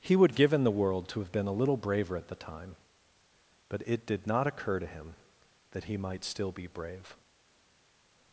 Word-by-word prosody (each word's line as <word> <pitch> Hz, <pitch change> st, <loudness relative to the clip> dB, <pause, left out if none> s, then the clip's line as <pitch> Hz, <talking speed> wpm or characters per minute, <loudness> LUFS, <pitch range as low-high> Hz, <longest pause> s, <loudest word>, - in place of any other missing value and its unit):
He 185 Hz, -, +4 dB
would 185 Hz, -2 st, +8 dB
give 145 Hz, +2 st, +7 dB
in 155 Hz, -4 st, +4 dB
the 115 Hz, -, +5 dB
world 95 Hz, -3 st, 0 dB
to -, -, -4 dB
have 95 Hz, -4 st, -7 dB
been 105 Hz, -1 st, -1 dB
a 100 Hz, -, -2 dB
little 135 Hz, +6 st, +2 dB
braver 100 Hz, -4 st, -1 dB
at 85 Hz, -, -11 dB
the -, -, -10 dB
time, 85 Hz, +3 st, -14 dB, 0.9 s
but -, -, -6 dB
it 115 Hz, 0 st, -2 dB
did 105 Hz, -2 st, -3 dB
not 120 Hz, +6 st, +2 dB
occur 95 Hz, -9 st, -2 dB
to 85 Hz, -, -7 dB
him 80 Hz, -1 st, -15 dB, 0.6 s
that -, -, -8 dB
he 105 Hz, -, -5 dB
might 95 Hz, -1 st, -6 dB
still 100 Hz, -3 st, -3 dB
be 90 Hz, 0 st, -11 dB
brave. 90 Hz, +1 st, -12 dB
100 Hz, 200 wpm, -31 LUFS, 90-115 Hz, 0.9 s, would